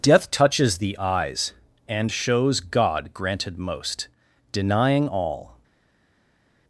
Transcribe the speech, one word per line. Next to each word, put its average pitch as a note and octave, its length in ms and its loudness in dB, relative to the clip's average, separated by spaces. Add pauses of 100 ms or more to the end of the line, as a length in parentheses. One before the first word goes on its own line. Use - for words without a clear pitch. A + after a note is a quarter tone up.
"Death D#3 300 6
touches C#3 480 2
the G2 180 -4
eyes F#2 560 -2 (340)
And A2 240 -2
shows B2 520 0
God F2 540 -2
granted F#2+ 440 -6
most, F2 520 -8 (420)
denying A#2+ 560 2
all! F2 520 -6 (1120)